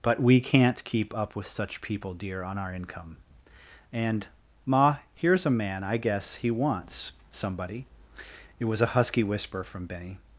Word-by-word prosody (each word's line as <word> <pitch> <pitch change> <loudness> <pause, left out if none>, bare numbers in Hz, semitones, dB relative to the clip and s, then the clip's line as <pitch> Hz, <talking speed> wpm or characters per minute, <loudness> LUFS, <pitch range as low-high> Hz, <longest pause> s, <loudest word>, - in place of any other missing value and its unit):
"But 120 +3 +2
we 125 0 +9
can't 125 -2 +4
keep 110 -1 -2
up 105 -1 -4
with 100 -2 -6
such - - -4
people, 100 -3 -6
dear, 95 0 -7
on 95 +2 -7
our 95 -2 -6
income; 85 -2 -12 0.7
and," 110 -3 -2 0.4
"Ma, 140 +2 +6 0.2
here's 180 +1 +3
a 130 -4 +4
man. 95 -3 -3
I 110 +4 -1
guess 110 -4 -1
he 120 - -2
wants, 115 - -1 0.2
somebody." 95 +6 -4 0.7
It 120 - -2
was 110 0 0
a 115 +1 +2
husky 120 -1 +4
whisper 100 -2 -3
from 90 -4 -11
Benny. 90 +2 -12
105 Hz, 170 wpm, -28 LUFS, 95-120 Hz, 0.7 s, we